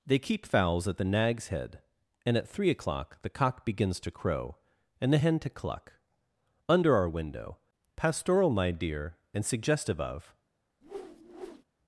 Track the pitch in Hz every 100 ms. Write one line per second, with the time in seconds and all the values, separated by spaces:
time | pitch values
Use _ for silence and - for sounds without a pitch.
0 | - 135 - 110 - 110 90 87 95 87
1 | 95 107 113 117 - 80 58 - _ _
2 | _ _ - 117 - - 190 135 - 69
3 | 69 - 92 - 127 - - 101 98 90
4 | - - 98 71 62 - _ _ _ _
5 | 127 151 165 160 - - 82 - - _
6 | _ _ _ _ _ _ - 180 165 117
7 | 87 82 78 60 55 - _ _ _ -
8 | 160 156 - 185 180 104 90 85 85 76
9 | 76 - _ 101 101 117 123 151 - 80
10 | 65 69 - _ _ _ _ _ 294 392
11 | 339 294 330 349 349 262 _ _